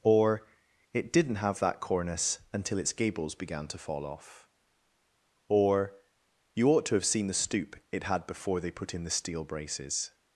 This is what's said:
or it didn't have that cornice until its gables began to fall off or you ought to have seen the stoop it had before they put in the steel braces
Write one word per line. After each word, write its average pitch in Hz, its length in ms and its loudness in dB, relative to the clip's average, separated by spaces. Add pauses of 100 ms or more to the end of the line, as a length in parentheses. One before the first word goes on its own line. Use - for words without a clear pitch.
or 110 440 6 (460)
it 120 200 -2
didn't 143 220 4
have 101 240 -2
that 92 200 2
cornice 87 600 -2 (120)
until 104 260 -2
its 85 160 -2
gables 90 420 -2
began 80 340 -6
to - 80 -12
fall 73 280 -6
off - 440 -14 (960)
or 98 480 4 (580)
you 120 160 4
ought 156 180 4
to 120 80 2
have 95 100 2
seen 104 220 0
the 95 60 -4
stoop - 420 -2 (160)
it 95 120 -6
had 90 240 -2
before 92 320 -4
they 85 120 -4
put - 220 -8
in 85 100 -6
the 85 60 -8
steel 82 340 -4
braces 73 680 -6 (240)